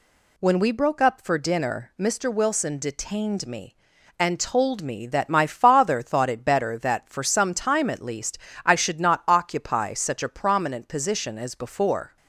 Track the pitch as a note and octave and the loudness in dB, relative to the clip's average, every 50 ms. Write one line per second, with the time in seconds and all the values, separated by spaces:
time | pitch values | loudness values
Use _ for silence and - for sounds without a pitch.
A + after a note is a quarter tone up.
0 | _ _ _ _ _ _ _ _ F#3+ F#3 F3+ F#3 G3 A#3 A#3 A3 C#4+ D4+ D4+ - | _ _ _ _ _ _ _ _ 2 2 4 4 2 0 2 2 0 0 2 4
1 | C4 C4 B3+ - _ - E3+ D#3 C#3 E3 F3 E3+ D3 A#2+ G#2+ A2 A#2 _ _ - | 2 2 2 0 _ -2 -2 0 0 0 0 0 0 -2 -4 -6 -8 _ _ -2
2 | F#3 A3 - - - B3+ G#3+ G#3+ G#3+ A3 G#3 - - D3+ D3 C#3 C#3 D3 C#3 - | -2 -2 -2 -2 -4 -2 0 2 0 2 0 -2 -4 -4 -4 -4 -4 -6 -6 -6
3 | - - G3+ G#3+ G#3+ G#3+ G#3 F#3+ D3 A#2+ A#2+ A2 F2+ - _ _ _ _ _ _ | -10 -6 -4 -4 -2 -2 -2 -4 -4 -8 -10 -10 -12 -16 _ _ _ _ _ _
4 | _ - _ - F3 F3 F3 E3 - - - B3 C4 C4+ B3+ G#3 D#3+ C3+ A#2 G2+ | _ -20 _ -2 0 0 0 -2 -4 0 2 2 2 2 -2 -4 -6 -8 -6 -8
5 | A#2 A#2+ C#3 C#3+ - - D#3 D#3 D#3 D3+ - - - B3 B3+ C4+ B3 F3+ C#3 A#2 | -6 -2 -2 -2 0 2 2 2 2 2 0 4 6 6 8 8 4 4 0 -2
6 | A#2+ - - C#3 C3 B2+ A#2 A2+ B2+ C#3+ C#3 C3+ A#2+ A2+ A2+ A2+ - C3 A#2 A2 | -2 0 0 2 2 2 -2 -2 2 2 2 2 2 -2 -6 -2 0 -2 -2 -2
7 | _ _ - C3+ C3 - - A3 G3 F#3 F3 - - C4 C#4+ D#4 D4+ G#3 B2+ - | _ _ -8 -4 -2 0 2 2 2 0 0 -2 0 0 0 2 2 0 -2 -4
8 | - A#2+ A#2 A2 G#2+ - - - - - - - - - F3+ E3+ - - E3 D#3 | -6 -8 -8 -6 -8 -8 -10 -10 -18 -18 -18 -2 2 2 2 4 2 -4 -2 0
9 | F3 F3 E3 - _ - F3 F3 F3 - - D3 _ - C3 A2+ G#2+ G2+ - - | 2 2 2 2 _ 4 4 4 2 -2 -8 -8 _ -2 -2 -2 -2 -2 -4 -4
10 | - - C3+ - C#3 B2+ _ - - G3 G3+ G3 F3 C#3+ C3 A#2+ A#2+ _ - C#3+ | -4 -4 -4 -4 -4 -8 _ -4 0 0 2 2 0 -2 -6 -8 -10 _ -6 -4
11 | C3+ F#3 G#3+ - - B2+ A2 A2 A#2+ B2+ - _ B2 - - - G3 F#3+ B2+ F2+ | -4 -2 -4 -4 -4 -8 -8 -8 -10 -10 -8 _ -10 -10 -4 -2 0 0 0 -2
12 | - - _ _ _ | -4 -10 _ _ _